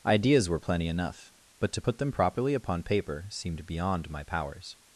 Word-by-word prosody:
Ideas 110 0 +6
were 85 -2 +1
plenty 85 +1 0
enough, 85 +1 -4 0.3
but - - +1
to - - -2
put 125 -2 -1
them 140 -1 0
properly 120 +7 +2
upon 90 -10 -1
paper 95 -5 -1
seemed 85 -6 -6
beyond 85 -1 -2
my 75 -1 -7
powers. 80 -3 -6
90 Hz, 180 wpm, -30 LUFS, 80-105 Hz, 0.3 s, Ideas